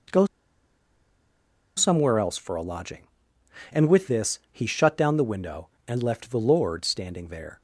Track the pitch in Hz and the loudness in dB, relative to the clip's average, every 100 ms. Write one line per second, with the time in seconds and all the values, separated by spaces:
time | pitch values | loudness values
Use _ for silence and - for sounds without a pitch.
0 | - 185 196 _ _ _ _ _ _ _ | 2 2 2 _ _ _ _ _ _ _
1 | _ _ _ _ _ _ _ - - 170 | _ _ _ _ _ _ _ -2 2 4
2 | 143 110 90 - - 85 87 85 - 76 | 4 2 0 -4 -8 -6 -6 -8 -10 -16
3 | _ _ _ _ _ - - 156 156 190 | _ _ _ _ _ -20 -6 0 4 4
4 | - 117 107 - _ - 113 - 156 156 | 4 -2 -2 -6 _ -8 -6 2 2 4
5 | 151 151 120 98 87 78 82 _ - 120 | 0 2 0 -4 -8 -12 -16 _ -8 -4
6 | 120 117 - 120 113 165 98 82 - - | -2 -4 -4 -2 2 2 2 -4 -6 -6
7 | 92 87 85 82 78 - | -8 -12 -12 -12 -14 -16